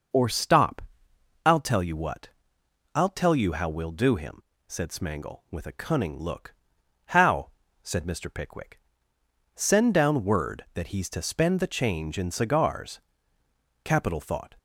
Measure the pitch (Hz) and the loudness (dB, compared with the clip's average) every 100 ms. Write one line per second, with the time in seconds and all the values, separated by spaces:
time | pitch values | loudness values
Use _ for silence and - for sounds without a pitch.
0 | _ 131 120 - - 160 120 - - _ | _ 2 2 0 4 4 4 -2 -16 _
1 | _ _ _ _ 156 165 - 110 90 78 | _ _ _ _ 4 4 2 0 0 -4
2 | 78 - - _ _ _ _ _ _ 147 | -6 -6 -16 _ _ _ _ _ _ 0
3 | 190 - 180 151 95 80 85 80 82 82 | 0 2 2 4 2 0 -4 -4 -6 0
4 | 131 98 73 - _ _ _ - 85 - | 2 2 -4 -14 _ _ _ -8 -8 -6
5 | 87 76 71 - _ 80 76 - - 156 | -6 -6 -10 -14 _ -12 -10 -12 -2 -2
6 | 87 69 82 - - _ _ _ _ _ | -2 -4 -8 -8 -12 _ _ _ _ _
7 | - 180 180 78 - _ _ _ - 92 | 0 4 4 2 -6 _ _ _ -4 -4
8 | 80 85 82 - 71 - - - _ _ | -2 -6 -8 -10 -10 -12 -16 -20 _ _
9 | _ _ _ _ _ - - 202 240 175 | _ _ _ _ _ -6 2 4 4 4
10 | 147 147 95 101 62 52 - - 85 98 | 4 2 2 0 0 -8 -10 -8 -4 -4
11 | 90 90 - - 170 185 190 - 120 80 | -4 -6 -6 0 2 2 -2 -2 0 0
12 | 78 78 90 - 113 151 147 - - - | -4 -4 -4 -2 0 2 0 -2 -12 -16
13 | _ _ _ _ _ _ _ _ - 156 | _ _ _ _ _ _ _ _ -2 0
14 | - 80 - - - - | 0 -6 -4 -6 -6 -20